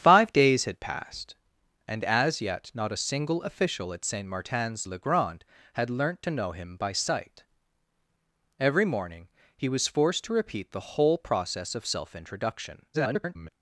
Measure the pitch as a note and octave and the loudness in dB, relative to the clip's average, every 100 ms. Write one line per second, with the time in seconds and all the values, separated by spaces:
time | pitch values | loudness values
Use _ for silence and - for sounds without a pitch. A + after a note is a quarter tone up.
0 | - F#3+ A3 - C#3 C3 - - - - | 10 10 8 6 6 6 0 -6 -8 -8
1 | - - - - _ _ _ _ - A2 | -8 -14 -14 -18 _ _ _ _ -8 -4
2 | G2 A2+ C#3+ D3+ G2+ F2+ - A#2 G#2+ G#2 | 2 2 2 0 -4 -4 -8 -6 -4 -2
3 | - C#3 D3+ E3+ G3+ - F3+ - F2+ E2+ | -4 -2 -2 -2 -4 -2 -2 -2 -6 -6
4 | - G#2+ F#2+ F#2 - B2 A#2 A2 F#2 F#2 | -6 -6 -6 -8 -4 -4 -4 -6 -8 -6
5 | C3+ E3+ G2 E2+ _ - - - A#2+ A#2+ | 0 0 0 -6 _ -20 -10 -4 -2 0
6 | D3 F3+ - D3 F#2 E2+ F2 F2+ G2+ G2 | -2 -2 -4 -2 -4 -6 -12 -6 -4 -2
7 | - C#3 - - _ _ _ _ _ _ | -2 -2 -4 -20 _ _ _ _ _ _
8 | _ _ _ _ _ _ C3+ D3+ G#3 A2 | _ _ _ _ _ _ 2 2 2 0
9 | F2 E2 F#2+ _ _ _ C3 C3 - - | -4 -12 -18 _ _ _ -2 -2 0 2
10 | D#3 F3+ - A3+ G#3+ G#2 F#2 G2 - - | 2 2 -2 -2 -2 -6 -6 -10 -6 2
11 | D3+ E3 - G#2 F2 - F2+ A#2 - F#2 | 4 2 0 -2 0 -8 -6 -8 -4 -4
12 | D#2 F2 E2 G2 - - - - _ D#3 | -6 -12 -12 -4 -4 -4 -14 -14 _ -2
13 | C3+ C#3 F3 F2 D#2+ _ | 0 -2 -4 -10 -16 _